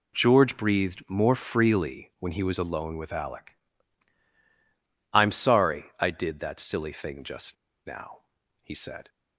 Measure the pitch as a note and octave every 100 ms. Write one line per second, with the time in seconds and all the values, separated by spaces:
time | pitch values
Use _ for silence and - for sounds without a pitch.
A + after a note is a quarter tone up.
0 | _ - A#2+ C3 C3 - G#2+ G2+ F#2+ F2
1 | - F#2+ A2 B2+ - A#2+ A2+ G#2 D2+ C2
2 | - _ F2+ E2+ F#2+ F#2 F2 E2 D#2+ D#2+
3 | D#2 E2 C#2+ - - _ _ _ _ _
4 | _ _ _ _ _ _ _ _ _ _
5 | _ G#2 G#2 - C3+ A2+ F2+ D2 - -
6 | F2+ E2 E2 D2+ D#2 C#2+ - F2+ D#2 -
7 | D#2+ C#2 C2 A#1+ - - _ _ - C2
8 | - - _ _ _ _ - - - -
9 | - _ _